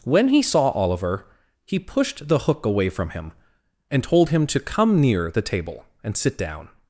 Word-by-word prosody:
When 185 - +4
he 290 +2 +6
saw 260 - +3
Oliver, 95 -1 -2 0.4
he 190 - -3
pushed 255 - -3
the 160 -2 +3
hook 155 -4 -2
away 100 -3 +1
from 95 -3 -6
him, 80 -2 -11 0.6
and 135 -3 0
told 170 -1 +4
him 155 -1 +2
to 145 - 0
come 215 -4 +2
near 95 - +2
the - - -1
table, - - -6 0.2
and - - -6
sit - - -1
down. - - -8
140 Hz, 190 wpm, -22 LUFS, -, 0.6 s, he